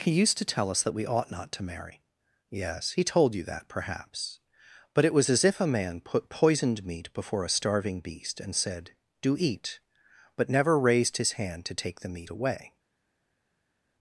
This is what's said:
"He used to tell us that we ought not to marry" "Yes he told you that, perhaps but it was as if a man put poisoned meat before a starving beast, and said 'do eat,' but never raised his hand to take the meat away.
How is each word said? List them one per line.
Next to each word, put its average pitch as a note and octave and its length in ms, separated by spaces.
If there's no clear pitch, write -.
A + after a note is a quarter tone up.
"He F3 100
used F3+ 280
to - 60
tell G2+ 260
us F2+ 100
that - 120
we G#2+ 120
ought A#2 240
not F#2+ 240
to - 100
marry" E2 380
"Yes F2+ 440
he F3+ 100
told C#3+ 320
you F2 80
that, E2 240
perhaps - 720
but D3 120
it D#3+ 80
was C#3 160
as B2+ 160
if G3 160
a F#3 60
man F#2+ 340
put - 280
poisoned C#3 560
meat E2+ 280
before G#2 320
a F2 40
starving G2+ 520
beast, - 380
and G2 160
said F2 360
'do C#3 160
eat,' D3+ 420
but - 140
never C#3+ 300
raised A#2+ 380
his - 160
hand F2 320
to F#2 100
take - 240
the G2+ 100
meat E2+ 200
away. G#2+ 440